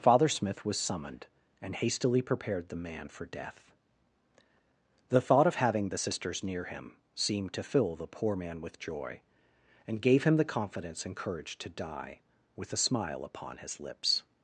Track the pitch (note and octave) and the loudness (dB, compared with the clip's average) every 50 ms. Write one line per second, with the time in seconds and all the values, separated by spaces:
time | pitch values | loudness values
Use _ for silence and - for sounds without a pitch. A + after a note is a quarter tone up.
0 | - B2 A#2+ B2+ D#3 D3 - - G#2+ G2 G2 - - G#2+ G2+ - - - G#2 E2 | 8 8 8 8 6 4 2 0 -2 -2 -2 -2 -2 -4 -2 -2 -2 -4 -4 -6
1 | C#2+ C#2 B1+ A#1+ - _ _ _ _ _ _ _ - - F#2 - A#2 A#2 - - | -6 -10 -12 -14 -18 _ _ _ _ _ _ _ -10 -8 -4 -2 0 0 0 2
2 | - B2+ B2 B2+ B2+ - C3 A#2+ - A#2 G2+ F2+ E2+ - - E2+ F2 E2+ D#2+ D2+ | 2 4 4 2 2 2 -2 -2 0 -2 -2 -2 -4 -6 -8 -8 -8 -8 -8 -10
3 | D2 D2 - - E2+ D#2+ - - - - - - _ _ _ _ _ _ _ _ | -12 -14 -12 -12 -12 -10 -8 -10 -10 -10 -12 -18 _ _ _ _ _ _ _ _
4 | _ _ _ _ _ _ _ _ _ _ _ _ _ _ _ _ _ _ _ _ | _ _ _ _ _ _ _ _ _ _ _ _ _ _ _ _ _ _ _ _
5 | _ _ B2+ B2+ - - C3+ C3 D#3 F3+ - - C3 A#2+ G#2+ G#2+ G2+ F#2+ F2+ F2+ | _ _ 4 4 6 8 6 8 8 6 4 4 2 4 4 2 0 0 -2 -2
6 | - G#2+ F#2+ - - F2+ E2+ - - F#2+ F#2 F2+ F2+ - - C#2 B1+ - - _ | -2 -4 -4 -4 -4 -6 -6 -4 -4 -4 -4 -4 -6 -8 -10 -12 -12 -14 -20 _
7 | _ _ _ - - - G#2 G2+ G2 F2+ - A2+ F#2+ - - C#3+ A2+ F2 E2 D#2+ | _ _ _ -6 -2 -2 0 -2 -2 -4 -6 -8 -8 2 2 4 4 4 -2 -6
8 | E2 - - - A2+ G#2+ G2+ F#2 F2 E2+ E2 D#2+ D#2+ E2 - _ - - D#2+ D2 | -10 -12 -6 -2 -2 0 0 -2 -4 -6 -8 -8 -8 -10 -10 _ -8 -8 -6 -6
9 | C2+ B1 - - _ _ _ _ _ _ _ _ _ _ _ _ _ - A2+ G#2+ | -6 -8 -10 -12 _ _ _ _ _ _ _ _ _ _ _ _ _ -8 -6 0
10 | G#2 B2+ B2+ C#3 - D#3+ D#3+ D#3 D3+ - - A#2+ G#2+ F#2 - G2+ E2+ E2+ D#2+ - | 6 6 6 6 6 6 6 6 4 2 0 -2 -2 -2 -4 -8 -8 -8 -10 -8
11 | - F#2 F#2+ - - G#2 F2+ D#2 D2+ - - _ - F#2+ F2 - F#2 D#2+ D#2 C#2 | -8 -8 -8 -6 -6 -6 -6 -6 -8 -10 -12 _ -12 -12 -8 -8 -8 -8 -8 -8
12 | C2+ C2 C#2 _ _ _ _ _ _ _ _ - F#2 - - - - - C3 A#2 | -10 -12 -14 _ _ _ _ _ _ _ _ -10 -8 -4 -2 -2 0 2 2 0
13 | G2 D#2+ C#2 C2 C#2 D2+ - - - B1+ B1+ - - - - - D2 C2+ A#1+ _ | 0 -2 -4 -6 -8 -10 -10 -12 -12 -12 -12 -12 -12 -12 -12 -10 -10 -12 -10 _
14 | - - - - - _ _ _ | 0 0 0 0 -2 _ _ _